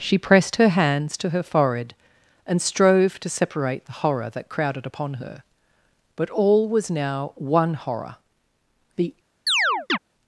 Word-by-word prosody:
She 195 - +2
pressed 190 -1 +5
her 230 -1 +6
hands 150 -5 +1
to 190 - -3
her 180 +1 -2
forehead, 125 -8 0 0.5
and 175 -1 0
strove 190 +1 +4
to 180 - -8
separate 150 -6 -3
the 125 -5 -15
horror 130 -7 -1
that - - -11
crowded 140 -4 -4
upon 140 +1 -8
her. 130 0 -13 0.7
But 165 +2 -3
all 210 +1 +3
was 220 -4 0
now 140 -4 -4
one 165 +3 +1
horror 145 - -8 0.8
the 175 -1 -3
160 Hz, 140 wpm, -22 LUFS, 140-190 Hz, 0.8 s, her